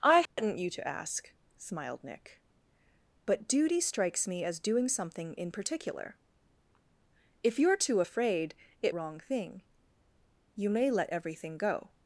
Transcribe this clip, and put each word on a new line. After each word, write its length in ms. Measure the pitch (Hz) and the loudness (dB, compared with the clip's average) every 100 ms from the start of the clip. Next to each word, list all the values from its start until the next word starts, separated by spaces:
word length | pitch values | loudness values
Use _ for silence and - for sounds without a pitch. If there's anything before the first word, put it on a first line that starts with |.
"I 180 | 277 339 | 10 8
hadn't 360 | 339 - 220 175 | 6 -2 -2 0
you 140 | 180 | -4
to 160 | - - | -4 -6
ask," 480 | - - - - _ _ | -6 -6 -8 -10 _ _
smiled 480 | _ - 165 127 123 | _ -10 -6 -6 -8
Nick. 400 | 135 - - - _ _ _ _ _ _ _ _ - | -10 -14 -18 -20 _ _ _ _ _ _ _ _ 0
"But 200 | 202 - | 0 2
duty 320 | 262 311 349 | 2 4 2
strikes 480 | 339 - 185 - - | 0 0 0 0 -4
me 160 | 175 | -2
as 160 | 170 165 | -4 -2
doing 300 | 214 233 254 | 0 2 2
something 460 | - 185 - 165 | -2 -4 -8 -10
in 160 | - 175 | -6 -8
particular. 680 | 208 196 320 - - - - _ _ _ _ _ _ _ _ _ _ _ _ | -6 -6 -6 -6 -8 -12 -14 _ _ _ _ _ _ _ _ _ _ _ _
If 160 | 233 226 | 0 4
you're 180 | 330 392 | 4 4
too 240 | - 214 | 2 2
afraid 560 | 170 - 240 175 160 - - _ | 2 0 0 0 -2 -8 -20 _
it 140 | 214 | -2
wrong 280 | 170 160 156 | -2 -6 -10
thing 460 | - 262 - 190 _ _ _ _ _ _ _ _ _ | -6 -4 -4 -12 _ _ _ _ _ _ _ _ _
you 160 | - 202 | -4 0
may 220 | 214 269 | 2 4
let 180 | 214 156 | 2 0
everything 480 | 170 160 160 160 156 | -2 -4 -8 -10 -2
go." 340 | 208 - - _ | 0 0 -6 _